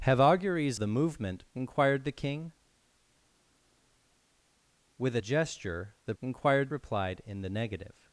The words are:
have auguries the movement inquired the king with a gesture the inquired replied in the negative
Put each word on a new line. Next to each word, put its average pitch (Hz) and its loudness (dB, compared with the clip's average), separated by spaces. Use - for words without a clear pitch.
have 131 4
auguries 156 4
the 107 2
movement 113 -2
inquired 139 0
the 147 -4
king 147 -8
with 123 0
a 120 2
gesture 104 -4
the 113 -6
inquired 139 0
replied 101 -4
in 98 -8
the 95 -6
negative 104 -8